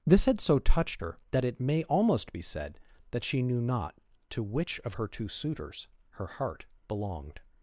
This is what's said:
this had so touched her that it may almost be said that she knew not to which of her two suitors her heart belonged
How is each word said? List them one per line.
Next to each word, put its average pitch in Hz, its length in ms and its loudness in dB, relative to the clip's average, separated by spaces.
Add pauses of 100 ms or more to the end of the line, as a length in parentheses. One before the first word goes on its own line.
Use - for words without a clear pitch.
this 180 200 6
had 254 160 2
so 143 180 4
touched - 440 6
her 82 180 -8 (120)
that 127 140 0
it 123 160 -4
may 147 240 0
almost 185 480 0
be 85 120 -10
said 73 360 -8 (320)
that 120 140 -4
she 131 180 0
knew 123 180 0
not 117 340 -2 (360)
to 117 120 -4
which 113 380 -4
of 104 140 -8
her 98 160 -4
two 107 200 -8
suitors - 600 -6 (240)
her 98 140 -8
heart - 400 -8 (220)
belonged 92 520 -6 (240)